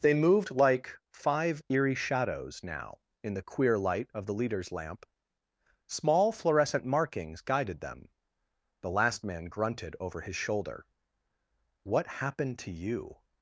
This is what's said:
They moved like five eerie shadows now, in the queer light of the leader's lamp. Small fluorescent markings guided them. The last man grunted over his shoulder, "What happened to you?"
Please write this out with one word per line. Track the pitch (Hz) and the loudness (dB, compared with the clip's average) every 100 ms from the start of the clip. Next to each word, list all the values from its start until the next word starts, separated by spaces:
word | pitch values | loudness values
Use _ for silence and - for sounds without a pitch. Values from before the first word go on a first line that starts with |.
They | 147 | 6
moved | 147 160 208 190 | 6 6 6 4
like | 131 135 127 - - _ | 4 6 6 -2 -18 _
five | - 151 147 170 156 - | -4 0 2 0 -4 0
eerie | 135 135 | 2 2
shadows | 131 - 131 113 71 65 - | 0 0 0 0 -2 -8 -10
now, | 90 73 55 - _ _ | -8 -8 -10 -14 _ _
in | 110 | -6
the | 95 | -6
queer | - - 127 110 | -6 2 4 4
light | 95 90 - | 2 0 -4
of | 110 | -8
the | 98 | -4
leader's | 104 123 104 90 | -2 -2 -2 -4
lamp. | 85 80 82 - _ _ _ _ _ _ _ _ | -8 -8 -12 -16 _ _ _ _ _ _ _ _
Small | - 156 165 214 | -2 4 4 4
fluorescent | 220 170 151 143 147 127 | 2 2 4 4 0 0
markings | 143 160 101 80 80 | 0 0 -4 -8 -8
guided | - 135 113 80 | -2 0 0 -6
them. | 67 64 - _ _ _ _ _ _ _ | -10 -12 -18 _ _ _ _ _ _ _
The | 92 | -2
last | 95 117 - | 2 2 0
man | 104 85 85 | -8 -8 -8
grunted | 104 110 117 82 - | -4 -4 -4 -10 -8
over | 92 82 | -8 -8
his | - 92 | -8 -6
shoulder, | - 104 82 53 - _ _ _ _ _ _ _ _ _ | -2 -2 -4 -12 -16 _ _ _ _ _ _ _ _ _
"What | 98 120 175 - | 0 0 0 -4
happened | 135 - 139 120 | -4 -2 -4 -4
to | - | -8
you?" | 82 95 113 - - _ _ | -6 -4 -4 -6 -16 _ _